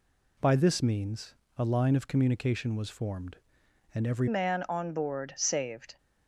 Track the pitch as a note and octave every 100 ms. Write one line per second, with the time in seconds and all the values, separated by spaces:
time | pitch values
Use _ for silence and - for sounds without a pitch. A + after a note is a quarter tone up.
0 | _ _ _ _ C#3 C3+ F3 - B2 G#2+
1 | G2 A2 - _ _ - A#2 A#2+ C3 C#3
2 | - C#3 B2+ B2 B2+ A#2 A#2+ G#2+ G#2+ -
3 | G#2+ F#2+ F2+ - _ _ _ _ _ A2+
4 | A2+ A#2+ B2+ G#3 F#3 F3+ - E3+ E3+ D#3+
5 | D3 C#3 C#3 - - D3+ B2 A#2 - -
6 | _ _